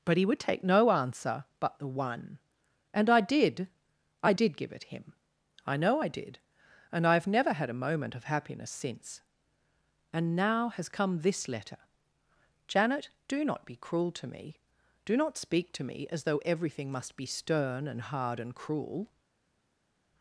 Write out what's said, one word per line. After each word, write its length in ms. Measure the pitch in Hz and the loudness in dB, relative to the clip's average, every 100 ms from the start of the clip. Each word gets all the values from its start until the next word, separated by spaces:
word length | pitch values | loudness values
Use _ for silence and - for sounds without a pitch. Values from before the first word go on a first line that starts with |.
But 140 | - 170 | 2 2
he 80 | |
would 140 | 190 285 | 2 0
take 240 | - 190 | -2 0
no 280 | 185 190 233 | 4 6 6
answer 540 | 175 127 - - 117 - _ | 4 2 -4 -4 -4 -8 _
but 200 | 156 - | -4 -4
the 80 | 139 | -8
one; 520 | 131 131 117 - 147 _ _ _ _ _ | -4 -4 -6 -10 -16 _ _ _ _ _
and 180 | 208 220 | 2 6
I 120 | 233 | 6
did 460 | 202 294 190 117 185 _ _ _ _ _ | 6 4 4 2 -8 _ _ _ _ _
I 100 | 165 | 2
did 260 | 147 135 135 | 4 2 2
give 140 | 131 | -10
it 140 | - | -10
him. 280 | - - - _ _ _ _ - - | -14 -16 -16 _ _ _ _ -12 -4
I 100 | 139 | 2
know 240 | 175 285 | 2 2
I 80 | 202 | -2
did; 320 | - - - _ _ _ - _ | -6 -10 -16 _ _ _ -20 _
and 160 | 175 165 | 2 6
I 80 | |
have 100 | 170 | 6
never 280 | 196 214 277 | 4 2 2
had 180 | 165 131 | 0 -2
a 140 | 120 | -2
moment 280 | 131 160 117 | -2 -2 -4
of 120 | 120 | -8
happiness 440 | - 151 - - - | -2 -2 -2 -10 -10
since. 540 | - 139 - - - _ _ _ _ _ _ _ _ _ | -8 -8 -8 -14 -18 _ _ _ _ _ _ _ _ _
And 220 | 160 170 | -2 0
now 340 | 170 202 226 233 | 2 2 2 -2
has 180 | - - | -4 -8
come 340 | - 196 175 | -2 0 2
this 260 | 170 190 - | 0 0 -6
letter. 320 | 113 - - _ _ _ _ _ _ _ _ - | -6 -8 -18 _ _ _ _ _ _ _ _ 0
Janet, 420 | 196 226 285 - _ - | 2 4 0 -6 _ -4
do 160 | 277 | -2
not 220 | 294 147 | 0 -2
be 100 | - | -8
cruel 360 | 120 - 170 175 | -16 -2 0 0
to 140 | 170 127 | -4 -10
me. 320 | 123 127 - _ _ _ _ | -10 -14 -16 _ _ _ _
Do 140 | - 240 | 0 2
not 200 | 311 - | 2 -2
speak 360 | - 170 180 | 0 0 0
to 100 | - | -8
me 240 | 131 - 143 | -8 -8 -6
as 140 | 165 | -4
though 180 | 160 151 | 0 0
everything 480 | 170 170 165 - 139 | 0 0 -2 -4 -6
must 260 | 131 - - | -6 -8 -12
be 80 | |
stern 600 | 131 - - 160 135 127 143 | -10 -8 0 0 0 -2 -6
and 160 | 117 | -6
hard 360 | 110 139 123 120 | -6 -4 -2 -4
and 160 | 117 | -8
cruel." 600 | - - 151 - 139 214 _ _ _ _ _ _ _ _ _ _ _ | -10 -6 -6 -4 -8 -8 _ _ _ _ _ _ _ _ _ _ _